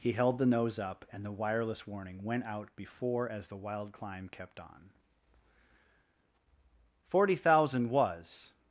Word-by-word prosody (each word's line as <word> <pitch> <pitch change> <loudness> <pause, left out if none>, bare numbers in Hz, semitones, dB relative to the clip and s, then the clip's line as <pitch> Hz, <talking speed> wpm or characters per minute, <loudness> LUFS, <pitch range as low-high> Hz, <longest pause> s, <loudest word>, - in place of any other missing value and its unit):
He 120 - +1
held 125 +2 +2
the 135 - +4
nose 115 -2 +3
up, 95 -2 -7
and 100 - -10
the 105 - -7
wireless 110 +2 -2
warning 95 -2 -11
went 120 +3 -2
out 105 -1 -8
before 120 +4 -3
as 105 -5 -9
the 100 - -12
wild 105 +1 -7
climb 95 -3 -11
kept 90 +1 -15
on. - - -20 2.2
Forty 190 +1 +5
thousand 150 -8 +5
was 85 -11 0
110 Hz, 145 wpm, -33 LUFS, 100-125 Hz, 2.2 s, Forty